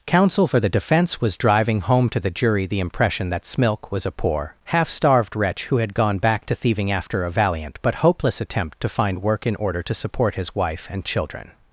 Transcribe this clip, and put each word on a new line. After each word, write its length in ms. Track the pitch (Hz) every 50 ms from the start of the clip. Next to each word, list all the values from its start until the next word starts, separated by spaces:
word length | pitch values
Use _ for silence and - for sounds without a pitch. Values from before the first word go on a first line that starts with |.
| _
Counsel 400 | - - 180 196 185 - - 190
for 160 | 147 - 120
the 80 | 104 98
defense 520 | - 101 - - 156 165 175 - - -
was 160 | - 110 -
driving 440 | - - 113 104 107 113 113 110 104
home 280 | 87 - 127 127 123 113
to 120 | - 107
the 100 | - 95
jury 340 | 87 - 123 113 107 101 95
the 140 | 90 104 98
impression 500 | 92 98 - - 123 110 - - 98 90
that 160 | 87 85 -
Smilk 460 | - - - 123 113 107 - - -
was 140 | 101 95 -
a 80 | 95 -
poor, 420 | - - 90 78 76 73 - - _ _
half 240 | - - 170 165 -
starved 460 | - - - 147 131 123 110 - -
wretch 320 | 110 104 92 92 - -
who 100 | - 139
had 160 | 120 113 101 101
gone 260 | - 110 104 101 95
back 260 | - 113 110 104 _
to 100 | - 117
thieving 360 | - - 120 107 104 98 98
after 340 | 98 92 - - - 98 90
a 60 | 87
valiant 480 | 90 113 107 95 85 80 76 73 - -
but 140 | - 127 -
hopeless 440 | - - 160 180 - - 123 - -
attempt 400 | - - - 110 87 76 - _
to 100 | - 107
find 320 | - - 110 101 92 90
work 240 | 98 107 107 104 -
in 120 | 123 104
order 260 | - 107 98 85 87 87
to 100 | - -
support 420 | - - - - - 123 104 -
his 200 | - 90 - -
wife 320 | 101 92 82 80 - - -
and 160 | 95 98 -
children. 460 | - - 101 80 - - - - - - _ _ _